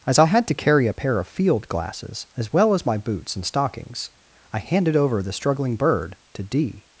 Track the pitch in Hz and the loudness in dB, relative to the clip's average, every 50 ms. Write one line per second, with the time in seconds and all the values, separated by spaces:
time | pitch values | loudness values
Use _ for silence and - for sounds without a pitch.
0 | _ - 135 - 156 156 196 233 240 - 147 - - 156 151 147 127 107 95 - | _ 4 6 6 6 6 6 2 2 2 -4 0 2 4 4 4 4 2 0 -2
1 | - 135 120 98 87 - - - 190 190 139 107 101 - - 87 80 82 - - | -2 0 0 0 -2 -4 -2 0 2 2 2 0 -2 -4 -4 -4 -4 -6 -10 -12
2 | - - - - - _ _ - 113 107 - 165 214 220 202 175 - 123 110 104 | -14 -12 -12 -14 -14 _ _ -8 -6 0 2 2 4 4 2 0 0 -2 -2 -2
3 | 101 120 107 85 76 - - 95 87 - - 139 143 127 - - - - 117 - | -2 -4 -4 -4 -6 -8 -8 -6 -6 -4 -2 -2 -2 -2 -4 -8 -16 -12 -12 -12
4 | - - _ _ _ _ _ _ _ _ - 107 - - 165 196 185 160 151 147 | -12 -12 _ _ _ _ _ _ _ _ -8 -8 -4 0 0 2 2 2 2 2
5 | 143 139 120 101 92 98 - - - 139 139 135 139 127 117 104 135 165 131 87 | 2 2 2 0 -2 -4 -6 -2 -2 -2 0 0 -2 -2 -2 0 2 2 2 0
6 | 80 87 98 _ _ _ _ - 95 95 - 143 160 107 - 98 _ _ _ _ | -2 -8 -12 _ _ _ _ -12 -8 -2 -2 0 0 -2 -6 -12 _ _ _ _